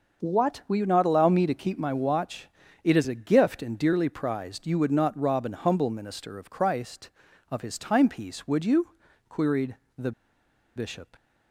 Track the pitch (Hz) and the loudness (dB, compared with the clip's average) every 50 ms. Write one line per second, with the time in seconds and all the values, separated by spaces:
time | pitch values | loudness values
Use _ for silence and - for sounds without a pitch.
0 | _ _ _ _ - 165 175 220 247 285 - - _ - 196 208 208 190 180 180 | _ _ _ _ -6 0 0 0 0 0 -4 -8 _ -4 -2 -2 2 4 4 4
1 | 185 175 156 156 160 170 180 180 180 156 135 - - 180 190 - 156 143 135 131 | 4 4 4 6 6 6 6 4 4 2 -2 -2 -2 -4 -4 -2 -4 -4 -4 -2
2 | 131 135 147 165 180 - - - - _ _ _ _ - - _ _ - 160 165 | -2 0 -2 -2 -4 -6 -12 -18 -18 _ _ _ _ -20 -20 _ _ 4 4 4
3 | 135 131 123 117 110 - 196 262 233 - - - 139 117 113 104 147 156 170 180 | 2 2 -6 -8 0 4 6 6 6 4 0 -8 -8 -8 -4 0 0 0 2 2
4 | 170 143 _ - - 123 113 104 92 90 98 - - 160 170 170 151 139 143 151 | -2 -2 _ -4 -4 -4 -4 -4 -8 -10 -12 -10 -6 -4 0 0 2 2 2 2
5 | 156 151 - 143 139 139 135 131 120 117 104 - - 175 180 180 147 120 113 110 | 2 0 0 0 0 0 0 0 -2 -4 -8 0 2 2 2 2 0 -2 -2 -6
6 | 101 104 - - - - 101 101 92 - - - 185 190 165 120 120 - - - | -10 -12 -14 -12 -14 -12 -14 -14 -16 -16 -4 -2 -2 0 0 -4 -8 -12 -16 -20
7 | - - _ _ _ _ _ _ _ _ 131 117 - 110 - - - - 214 247 | -20 -20 _ _ _ _ _ _ _ _ -8 -8 -8 -10 -12 -12 -4 0 4 4
8 | 285 214 - - 107 92 - - - - 143 156 160 208 269 330 349 - _ _ | 4 4 2 -4 -12 -12 -12 -14 -4 -2 -2 -2 0 2 0 0 0 -4 _ _
9 | _ _ _ _ _ _ - - 156 147 143 135 135 127 123 _ _ _ _ - | _ _ _ _ _ _ -4 -2 -2 0 0 0 -2 -4 -8 _ _ _ _ -6
10 | 123 127 113 _ _ _ _ _ _ _ _ _ _ _ _ 123 113 - - - | -6 -6 -6 _ _ _ _ _ _ _ _ _ _ _ _ -8 -8 -8 -10 -14
11 | 85 _ - _ _ _ _ _ _ _ | -16 _ -20 _ _ _ _ _ _ _